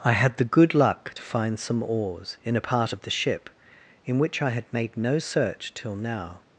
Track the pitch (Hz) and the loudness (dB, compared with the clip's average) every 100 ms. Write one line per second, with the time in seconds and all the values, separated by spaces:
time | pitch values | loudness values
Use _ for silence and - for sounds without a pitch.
0 | 123 107 127 117 120 160 165 151 120 - | 4 4 2 2 2 6 6 6 4 2
1 | - - - 120 110 110 - 120 113 113 | -10 -16 -4 -2 0 -4 -2 -2 0 -2
2 | 101 87 90 - 113 117 - 123 113 98 | -2 -6 -12 -10 -2 -2 0 0 0 -4
3 | - - 143 90 - _ - - - - | -6 -2 -2 -2 -6 _ -20 -20 -20 -14
4 | - 127 160 - 139 117 - 120 113 - | -4 0 0 0 -2 -2 -4 -4 -2 -2
5 | 117 151 - 160 110 - - - 110 101 | 0 -2 0 0 0 -4 -12 -10 -8 -6
6 | 117 113 85 90 _ | -6 -6 -8 -14 _